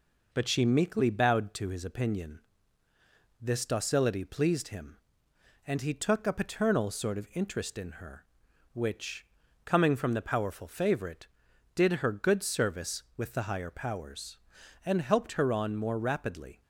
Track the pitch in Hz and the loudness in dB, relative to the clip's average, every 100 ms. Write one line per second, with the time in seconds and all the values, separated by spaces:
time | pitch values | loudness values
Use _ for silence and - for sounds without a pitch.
0 | _ _ _ - 120 - 120 131 175 - | _ _ _ -4 0 4 6 4 4 2
1 | 123 107 123 117 104 - 98 92 90 - | 2 4 4 4 0 -6 -6 -4 -6 -2
2 | 120 101 80 76 _ _ _ _ _ _ | -2 -2 -6 -12 _ _ _ _ _ _
3 | _ _ _ _ 120 120 - 110 - 143 | _ _ _ _ -2 -2 0 -2 2 4
4 | 127 98 95 - 156 160 - 98 73 - | 4 2 -6 0 2 2 -4 -10 -12 -18
5 | _ _ _ _ _ _ - 139 143 143 | _ _ _ _ _ _ -6 -4 -2 -2
6 | - 214 208 - - - 220 170 104 - | 0 2 0 -2 -6 0 2 4 2 -2
7 | 110 101 107 175 196 - - - 87 80 | -2 -2 -4 -4 -2 -4 -6 -8 -10 -10
8 | 82 67 _ _ _ _ _ 120 113 104 | -14 -16 _ _ _ _ _ -2 -2 -2
9 | - - _ _ _ _ - 175 160 135 | -10 -12 _ _ _ _ 0 4 4 4
10 | 131 113 - 120 101 - 90 - 190 147 | 0 -2 0 -2 -2 -6 -16 -2 0 0
11 | 92 82 - _ _ _ _ - 180 170 | -2 -10 -20 _ _ _ _ 2 2 4
12 | 127 104 - 196 - - 110 87 85 - | 0 2 2 2 0 2 0 0 -8 -8
13 | _ - 117 - 104 95 87 - 127 101 | _ -8 -4 -4 -2 -4 -6 -6 -6 -6
14 | 73 69 - - _ - - - 170 190 | -8 -12 -14 -18 _ -20 -20 -10 -2 -2
15 | 127 226 226 - 131 110 107 107 110 113 | 2 0 0 0 2 2 0 -2 -2 -2
16 | 117 143 113 85 67 - | -2 -2 -4 -8 -14 -16